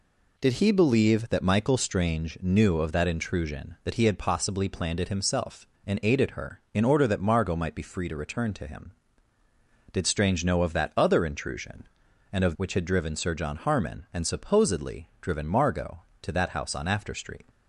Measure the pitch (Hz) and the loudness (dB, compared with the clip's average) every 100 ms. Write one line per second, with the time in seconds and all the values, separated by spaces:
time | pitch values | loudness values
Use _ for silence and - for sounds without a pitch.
0 | _ _ _ _ 135 123 208 190 160 117 | _ _ _ _ 0 4 4 6 6 6
1 | 107 110 113 90 92 98 123 127 - 95 | 6 4 2 0 4 2 2 0 0 0
2 | 87 80 82 - 92 95 107 80 78 85 | 0 0 -4 -4 2 4 4 4 0 0
3 | 87 82 - 90 80 69 71 - - - | 0 -2 -2 -2 -2 -6 -10 -8 -6 2
4 | 113 92 - 87 - 95 98 - 85 85 | 2 2 -2 -2 -2 -2 -4 -2 -4 -2
5 | 87 98 - 131 - - - _ - 101 | -4 -2 -2 -2 -6 -14 -20 _ -6 -2
6 | 104 131 117 - 73 - _ 104 117 151 | 2 2 2 -2 -12 -14 _ 0 2 4
7 | 127 101 101 117 92 82 80 82 82 - | 4 2 2 2 2 -2 -2 -6 -10 -6
8 | 85 76 76 - 117 98 76 - - _ | -6 -6 -8 -4 -6 -6 -10 -12 -16 _
9 | _ _ _ _ _ _ _ _ - 98 | _ _ _ _ _ _ _ _ -6 -2
10 | 87 - 98 87 87 87 87 80 76 - | -2 2 2 2 2 2 2 0 -2 2
11 | 175 175 80 73 - - - - - _ | 4 4 2 -4 -8 -10 -12 -16 -20 _
12 | _ _ _ 98 92 78 95 98 85 92 | _ _ _ 0 0 0 -2 -2 0 0
13 | 80 78 92 80 78 76 147 147 71 52 | 0 -4 -2 -2 -4 -4 0 0 -2 -6
14 | - 90 82 90 - 208 208 82 67 53 | -8 -6 -4 -4 2 2 4 0 -4 -10
15 | - _ - 76 76 110 143 87 65 - | -14 _ -4 -4 0 2 2 -2 -8 -12
16 | _ _ - 90 90 78 62 - 80 104 | _ _ -4 -2 -2 -4 -6 -4 -2 -2
17 | - - - - - _ | -4 -10 -12 -16 -18 _